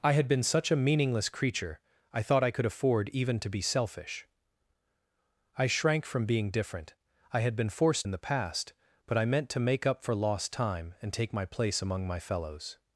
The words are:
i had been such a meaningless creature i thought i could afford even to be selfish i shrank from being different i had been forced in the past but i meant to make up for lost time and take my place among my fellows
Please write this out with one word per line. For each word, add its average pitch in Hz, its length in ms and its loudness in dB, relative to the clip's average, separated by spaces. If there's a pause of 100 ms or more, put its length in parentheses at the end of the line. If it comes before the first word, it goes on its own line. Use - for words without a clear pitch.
i 147 100 4
had 143 140 4
been 127 160 2
such - 280 2
a 160 40 6
meaningless 135 540 2
creature 95 500 -4 (320)
i 117 120 -2
thought 135 200 4
i 123 80 2
could 120 140 0
afford 113 440 2
even 127 300 0
to 104 100 -6
be 101 120 -2
selfish - 640 -4 (1300)
i 131 100 2
shrank 156 380 2
from 117 200 0
being 107 240 2
different 95 440 -4 (400)
i 117 80 2
had 117 140 0
been 110 140 0
forced 160 380 2
in 101 100 -4
the 92 60 -4
past - 560 -4 (380)
but 113 60 2
i 110 80 4
meant 135 240 0
to 135 100 -2
make 127 260 2
up 131 180 0
for 117 120 0
lost 104 380 0
time 90 480 -4
and 104 100 -4
take 113 220 -2
my 101 100 0
place 104 380 -2
among 95 260 -2
my 87 100 -2
fellows 80 600 -6 (180)